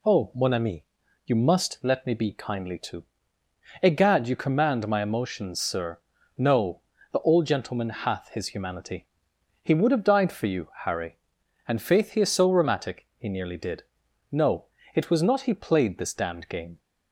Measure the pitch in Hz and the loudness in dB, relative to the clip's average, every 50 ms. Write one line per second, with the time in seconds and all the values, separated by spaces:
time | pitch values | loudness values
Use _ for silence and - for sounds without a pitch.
0 | _ 214 202 156 107 - _ 123 131 127 127 117 117 110 87 82 _ _ _ _ | _ 4 4 4 2 0 _ 0 2 2 2 2 0 -2 -4 -6 _ _ _ _
1 | _ _ _ _ _ - 120 113 117 143 180 185 - - - _ - 127 131 131 | _ _ _ _ _ 0 2 2 4 4 4 2 0 -4 -8 _ -2 -2 -2 0
2 | _ 131 117 110 113 104 - - - - 104 95 92 90 90 87 - - - 85 | _ -6 -4 -2 -2 -4 -4 -6 -8 -6 -6 -6 -6 -6 -8 -8 -8 -12 -12 -14
3 | - _ _ _ _ _ _ _ _ _ _ _ _ - - - - 185 151 - | -14 _ _ _ _ _ _ _ _ _ _ _ _ -20 -6 2 2 2 4 6
4 | 190 202 196 151 117 120 127 - - 139 135 139 156 151 135 120 107 104 110 104 | 4 4 4 2 0 -2 -4 -2 -2 -2 0 2 2 2 0 0 0 0 0 0
5 | 104 104 107 117 123 - - - 104 92 87 - - - - 95 87 85 85 _ | 0 0 -2 -2 -4 -6 -8 -8 -8 -8 -6 -6 -6 -4 -4 -4 -4 -6 -8 _
6 | _ _ _ _ _ _ _ - 127 139 139 120 104 90 85 _ _ _ _ _ | _ _ _ _ _ _ _ 0 2 4 4 4 2 0 -6 _ _ _ _ _
7 | - _ - - - 160 160 175 160 139 147 135 117 - 123 120 117 113 107 - | -18 _ -4 0 2 4 4 4 4 2 -2 -2 -2 -4 -4 -4 -4 -4 -6 -4
8 | - 123 107 95 - - - 113 101 - - 104 95 92 92 87 - - 95 85 | -4 -4 -4 -4 -8 -10 -8 -8 -8 -6 -8 -6 -6 -6 -8 -10 -10 -10 -10 -10
9 | _ _ _ _ _ _ _ _ _ _ _ _ _ - 160 156 196 247 269 226 | _ _ _ _ _ _ _ _ _ _ _ _ _ 0 2 4 4 2 2 2
10 | 190 208 202 202 190 - - - - 101 92 92 80 - - - - 95 85 82 | 4 4 4 4 2 0 -2 -4 -4 -2 -2 -4 -6 -8 -12 -8 -6 -4 -4 -4
11 | 82 82 _ _ _ _ _ _ _ _ _ _ _ - 117 110 - - - 214 | -6 -10 _ _ _ _ _ _ _ _ _ _ _ -6 -6 -6 0 2 2 2
12 | 214 - - 214 202 - - - 185 185 185 180 160 131 107 - - - 90 - | 2 0 0 0 0 0 2 2 2 4 4 4 2 2 0 -2 -4 -10 -10 -10
13 | _ _ _ _ - 104 95 95 92 90 90 85 - 90 85 - _ _ _ _ | _ _ _ _ -8 -6 -6 -4 -6 -6 -8 -6 -6 -6 -6 -6 _ _ _ _
14 | _ _ _ _ _ _ 143 147 156 127 92 82 _ _ _ _ _ - _ 165 | _ _ _ _ _ _ -2 0 2 2 0 -2 _ _ _ _ _ -4 _ -2
15 | - - 175 156 160 214 269 269 - - 202 - - - 165 156 127 104 87 - | 0 2 0 2 4 2 2 0 0 -2 -2 -2 0 2 2 4 4 2 0 -4
16 | 90 - - - 101 90 85 87 - _ - 87 82 87 85 _ _ _ _ _ | -6 -8 -4 -4 -4 -4 -4 -8 -10 _ -8 -8 -8 -10 -16 _ _ _ _ _
17 | _ _ | _ _